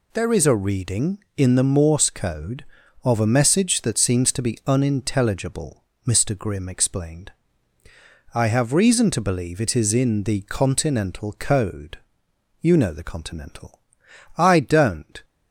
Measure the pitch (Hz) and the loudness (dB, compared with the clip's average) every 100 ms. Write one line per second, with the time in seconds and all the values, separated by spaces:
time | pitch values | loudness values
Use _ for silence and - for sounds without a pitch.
0 | _ 214 233 226 147 110 98 98 90 95 | _ -4 0 2 4 2 0 -4 -4 -4
1 | 156 196 _ - 127 127 135 139 151 151 | -4 -6 _ 0 4 4 4 4 4 2
2 | - - 95 78 80 131 - - _ - | 0 -2 -8 -6 -10 -12 -14 -20 _ -4
3 | 127 110 110 135 139 190 185 - 117 - | -2 2 2 4 4 2 0 -2 -4 -2
4 | - 123 127 - 120 110 - 135 139 139 | 0 2 2 0 -6 -6 -2 0 0 -2
5 | - 139 120 95 87 80 73 - _ _ | -2 0 0 -2 -8 -10 -14 -16 _ _
6 | - 117 - 101 107 98 92 90 - 98 | 0 0 0 -4 -6 -6 -8 -6 -6 -6
7 | 82 82 98 _ _ _ _ _ - _ | -10 -14 -18 _ _ _ _ _ -20 _
8 | _ _ _ 120 117 123 117 151 226 233 | _ _ _ -2 0 0 0 2 4 4
9 | 220 127 98 90 87 87 110 123 110 117 | 2 0 -4 -6 -8 -6 -2 0 2 2
10 | 127 107 101 104 - - 135 131 156 127 | 2 0 -2 -4 -6 -2 0 0 -2 -2
11 | 95 - 107 - - 139 101 71 76 - | -4 -8 -12 -10 0 0 0 -6 -16 -20
12 | _ _ _ _ _ _ 160 175 104 78 | _ _ _ _ _ _ 2 4 2 -2
13 | - 85 - 82 73 - - _ _ _ | -10 -10 -10 -12 -12 -18 -20 _ _ _
14 | _ - - - 180 170 120 156 131 80 | _ -20 -14 0 4 4 4 4 4 0
15 | - - _ _ _ | -12 -20 _ _ _